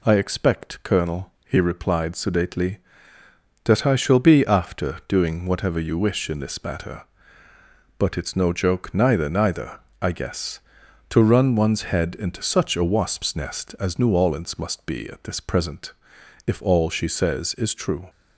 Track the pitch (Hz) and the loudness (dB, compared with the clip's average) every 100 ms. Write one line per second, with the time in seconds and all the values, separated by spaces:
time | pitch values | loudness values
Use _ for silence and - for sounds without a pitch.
0 | - 104 - - 139 104 - - - 95 | 4 4 2 0 0 0 -8 -14 0 2
1 | 87 87 92 _ _ 98 87 85 - 85 | 2 -4 -8 _ _ 2 2 0 -2 0
2 | 82 - 107 87 90 - 90 101 _ _ | -2 -4 -2 0 -2 -2 -4 -4 _ _
3 | - - - _ _ _ - 110 147 131 | -20 -20 -20 _ _ _ 2 2 4 0
4 | - 127 160 151 127 101 - - 73 - | 4 6 8 6 6 2 0 -6 -6 -6
5 | - 95 85 82 90 90 98 85 80 82 | 0 2 2 -2 -2 -2 -2 -2 -2 0
6 | 101 - - 76 67 - 90 69 - - | -2 -2 -6 -6 -8 -8 -8 -10 -12 -14
7 | - _ _ - - _ _ _ _ _ | -18 _ _ -20 -20 _ _ _ _ _
8 | 98 - - 95 90 85 92 92 - 92 | 0 0 -4 0 0 2 0 0 -4 0
9 | 127 104 73 90 107 - - - _ _ | 2 2 0 0 0 0 -10 -14 _ _
10 | 92 85 64 - - - _ _ - _ | -4 -4 -8 -8 -12 -12 _ _ -20 _
11 | _ 117 110 120 135 110 107 107 - 92 | _ 4 6 6 4 2 2 0 0 0
12 | 82 - 95 - - - - 85 87 107 | 0 -2 -8 -6 -2 -2 0 -2 0 0
13 | 92 - - 78 69 - - - 95 85 | -2 -4 -6 -6 -8 -10 -12 -6 -4 0
14 | 123 90 90 76 85 - - - - 64 | 2 4 2 0 -8 -8 -8 -8 -6 -8
15 | 55 - - - - 92 82 73 - _ | -8 -12 -12 -12 -2 -2 -2 -8 -16 _
16 | _ - - - - - 98 87 80 - | _ -20 -20 -8 -6 -4 2 2 2 -2
17 | - - 87 69 82 - 110 - - 85 | -6 -2 -2 -2 -6 -4 -6 -4 -6 -6
18 | 92 _ _ | -8 _ _